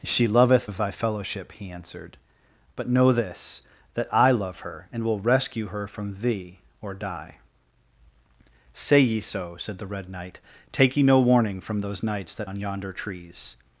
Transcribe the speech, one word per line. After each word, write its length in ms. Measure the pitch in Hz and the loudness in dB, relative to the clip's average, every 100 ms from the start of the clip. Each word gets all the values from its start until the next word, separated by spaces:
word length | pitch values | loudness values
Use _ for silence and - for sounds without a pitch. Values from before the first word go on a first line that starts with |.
"She 240 | - - 117 | -2 2 4
loveth 440 | 113 123 123 | 6 6 6
of 120 | - 95 | 2 -4
thy 140 | 101 | -4
fellowship," 600 | - 117 107 95 101 90 | -2 -4 -2 -6 -8 -10
he 180 | - 98 | -12 -12
answered; 460 | 90 85 87 87 - _ _ _ _ _ | -10 -12 -14 -14 -20 _ _ _ _ _
"but 140 | - 120 | -8 0
know 240 | 127 127 | 4 6
this, 500 | 120 98 87 - - _ _ _ | 4 0 -6 -6 -6 _ _ _
that 140 | - 113 | -4 0
I 200 | 113 127 | 4 6
love 280 | 120 95 90 | 4 -2 -6
her, 280 | 90 82 87 | -12 -12 -10
and 140 | 117 | -4
will 160 | 113 107 | -2 0
rescue 460 | 104 127 - 113 101 | 2 2 2 -6 -6
her 200 | 104 101 | -6 -8
from 300 | - 101 95 | -6 -8 -2
thee, 380 | 120 104 90 92 _ _ | -2 -2 -6 -18 _ _
or 120 | 104 | -10
die." 440 | 95 101 85 76 - _ _ _ _ _ _ _ _ _ _ _ _ _ | -8 -8 -8 -12 -18 _ _ _ _ _ _ _ _ _ _ _ _ _
"Say 280 | - - 143 | -4 4 6
ye 200 | 127 110 | 6 0
so!" 360 | - 98 87 85 | -4 -6 -8 -10
said 220 | - 92 | -10 -8
the 80 | 95 | -8
Red 220 | 98 92 | -8 -8
Knight. 300 | 92 90 - _ - _ | -10 -12 -14 _ -20 _
"Take 240 | - 135 147 | 2 2 4
ye 60 | |
no 160 | 135 131 | 6 6
warning 400 | 123 123 110 95 | 6 4 4 -2
from 200 | - 104 | -4 -4
those 220 | 101 101 | -2 -4
knights 320 | 110 104 90 | -4 -4 -6
that 160 | - | -8
on 140 | 101 98 | -8 -6
yonder 340 | 101 98 95 | -4 -4 -6
trees?" 640 | 92 - 90 85 - - - _ _ | -8 -8 -10 -12 -12 -12 -14 _ _